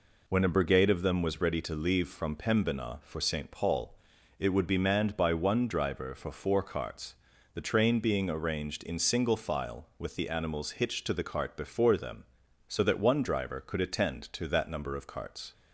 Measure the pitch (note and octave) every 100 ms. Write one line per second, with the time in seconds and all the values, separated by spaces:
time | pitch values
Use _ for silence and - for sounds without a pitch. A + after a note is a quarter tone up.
0 | _ _ _ F#2+ F#2 F#2+ E2+ F#2 G2 F2+
1 | F#2 F2+ E2 D2+ E2+ E2 - D#2 E2+ F#2
2 | E2+ - D#2 D2 A2+ A2 F2 C#2 A#1+ C2
3 | - - - D#2+ - - G2+ C2+ A#1 -
4 | _ _ _ _ G2 F#2+ F2 F#2+ F#2+ G2+
5 | G#2+ G2+ E2+ E2+ F#2 A2+ A#2+ E2+ C#2+ C2+
6 | C2 C2 D#2 - F#2+ G2 F#2 - G#1+ -
7 | - - _ _ _ - - A2 A2 A#2
8 | A2+ G2+ F#2+ D#2+ D#2+ D#2 D2+ D2 - E2+
9 | - A#2+ A#2 A2 - C#2 A#1+ A#1 - _
10 | E2 - - D#2+ D#2+ D2+ D2 - A#2+ -
11 | - F2 E2 E2 C2+ - D2+ - A#2+ G2
12 | B1 A1 - _ _ _ _ - G2+ F#2+
13 | G#2 D3 B2+ C#2 B1+ C2 - F2+ F#2 -
14 | F#2 C2 - - D#2+ D#2+ - D#2 C#2+ C#2
15 | - - G1+ - - _ _